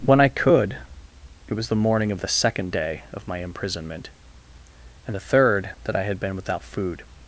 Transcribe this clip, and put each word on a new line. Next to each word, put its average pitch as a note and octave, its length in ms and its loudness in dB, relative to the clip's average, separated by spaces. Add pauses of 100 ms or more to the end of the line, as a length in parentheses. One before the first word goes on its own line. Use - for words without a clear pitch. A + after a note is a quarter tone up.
When C3+ 160 8
I C#3 100 8
could B2+ 460 4 (720)
it - 60 -4
was A2 140 -4
the A2+ 80 0
morning G#2+ 360 2
of F#2 100 -4
the F#2 60 -4
second G2+ 440 0
day D#2+ 320 -4 (100)
of - 140 -12
my F2+ 100 -6
imprisonment F2 720 -8 (1000)
and A2 80 -6
the G2 80 -6
third A2 500 4 (160)
that - 100 -2
I G2 80 0
had G2+ 160 -4
been G2 160 -4
without F#2 280 -6
food. F2+ 380 -6 (240)